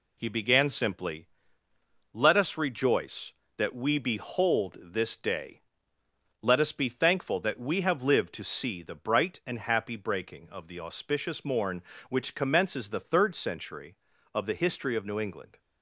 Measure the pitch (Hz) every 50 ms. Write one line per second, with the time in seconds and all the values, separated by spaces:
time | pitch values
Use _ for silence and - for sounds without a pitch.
0 | _ _ _ _ 117 113 104 117 104 117 123 131 143 143 - - 123 104 90 -
1 | 90 87 80 80 82 _ _ _ _ _ _ _ _ _ _ _ _ _ _ _
2 | _ _ - 110 127 151 170 202 185 - - 160 156 139 117 - 131 127 113 87
3 | 73 67 - - - - _ _ _ _ _ - 107 101 - 123 123 147 147 143
4 | 117 127 113 107 - - - - 185 180 151 113 98 90 - - - 85 87 110
5 | 113 - - - - 110 92 78 69 69 - _ _ _ _ _ _ _ _ _
6 | _ _ _ _ _ _ _ _ - 113 123 135 151 - - - 139 123 - _
7 | 160 170 185 180 - - 104 92 90 110 98 - 120 131 170 196 175 185 175 135
8 | 123 135 143 120 95 85 - - 98 - - - - 127 98 87 82 - 85 78
9 | _ 110 113 123 165 190 - - _ 131 123 110 - - 113 113 - - 117 104
10 | 95 113 101 95 90 - 90 - 85 - - 95 82 82 87 85 82 85 - -
11 | - - 147 139 - 180 156 - _ 143 131 117 101 95 90 87 - - - -
12 | - - 123 131 127 - - - 139 135 143 170 190 185 - 139 104 101 107 95
13 | - _ - 175 202 208 165 - - 110 87 76 - - - 73 71 80 - _
14 | _ _ _ _ _ _ _ 107 101 101 107 - 165 180 - - - 135 117 110
15 | 98 101 104 107 110 101 90 69 - _ - _ _ _ _ _